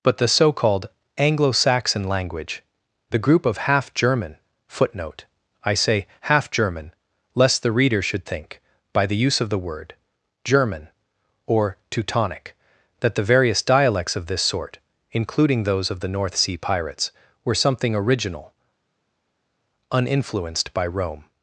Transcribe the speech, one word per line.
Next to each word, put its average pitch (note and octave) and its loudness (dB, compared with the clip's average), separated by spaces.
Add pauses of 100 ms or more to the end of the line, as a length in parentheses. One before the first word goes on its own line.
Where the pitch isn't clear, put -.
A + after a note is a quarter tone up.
But B2 2
the B2 2
so D#3 4
called G#2 0 (300)
"Anglo D3 2
Saxon" A#2+ 0
language, F2+ -6 (480)
the A#2+ 0
group D3 4
of A#2 0
half C#3+ 0
German A#2 0 (300)
Footnote: - -4 (380)
I G#2 0
say G#2+ 0 (140)
"half D3 0
German" E2+ -4 (420)
lest B2+ 2
the A#2 2
reader A2+ 2
should F#2 -4
think, - -10 (320)
by G2+ 4
the G2+ -2
use C3 0
of G#2+ -2
the G#2 0
word D#2+ -10 (500)
"German" A2+ 2 (600)
or G#2+ 0 (140)
"Teutonic" G#2+ -4 (460)
that A#2+ 0
the G#2 -2
various B2 4
dialects B2+ 2
of F2 -6
this F#2 -4
sort - -6 (320)
(including A#2+ 2
those G2 0
of F#2 -6
the F#2+ -4
North G2 -2
Sea F2+ 0
Pirates) E2 -4 (320)
were A2+ 0
something B2+ 0
original, G#2 -2 (1400)
uninfluenced B2 -2
by F2+ 0
Rome. E2+ -4 (200)